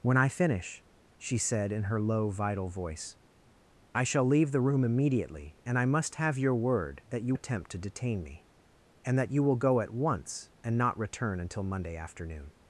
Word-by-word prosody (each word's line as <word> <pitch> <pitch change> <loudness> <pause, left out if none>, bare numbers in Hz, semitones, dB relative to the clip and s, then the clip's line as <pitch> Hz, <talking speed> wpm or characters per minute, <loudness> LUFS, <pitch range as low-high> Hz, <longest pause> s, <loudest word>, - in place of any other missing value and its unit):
"When 125 +2 +4
I 130 +1 +7
finish," 145 - -1 0.3
she 120 - -2
said 105 -2 +1
in 105 0 -2
her 110 +2 -1
low 110 0 +1
vital 100 -1 -3
voice, 90 -3 -8 0.8
"I 125 - +2
shall 130 +1 +3
leave 145 +3 +5
the 140 -2 +2
room 135 +1 +3
immediately 115 - 0
and 120 +1 0
I 125 - +4
must 150 +4 +1
have 155 -2 +1
your 130 -1 +3
word 115 - 0
that 120 -2 -4
you 130 +2 +1
attempt 120 -7 -4
to 95 - -8
detain 105 +2 -4
me, 75 +2 -16 0.6
and 130 0 +2
that 130 -1 +1
you 145 +2 +3
will 140 -2 +4
go 130 -1 +4
at 105 - -4
once 120 - -3
and 115 0 0
not 120 -1 +2
return 105 -2 -3
until 90 +3 -6
Monday 95 -4 -5
afternoon. 80 -2 -12
115 Hz, 195 wpm, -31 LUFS, 95-130 Hz, 0.8 s, I